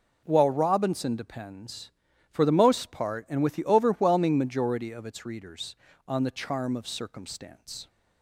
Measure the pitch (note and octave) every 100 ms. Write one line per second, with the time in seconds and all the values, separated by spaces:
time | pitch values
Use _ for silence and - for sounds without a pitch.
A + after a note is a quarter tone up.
0 | _ _ - D#3 C#3+ C3+ D#3+ G3 G3+ F3
1 | C3 A#2 A2 A#2+ G2+ F#2+ A#2 - - _
2 | _ _ _ - D3+ D#3 A#3 B3 - -
3 | A2 A2 - C#3 D3 - - G#3+ A#3 G3+
4 | F#3 F3 E3+ D3 B2+ C3 A#2+ A#2+ A#2 A#2
5 | A2 - A#2+ A2+ F#2 D#2+ - - _ _
6 | - C3 C3 - - C3+ B2+ B2 A2 -
7 | A2 - F#2+ - E2+ - - - - _
8 | _ _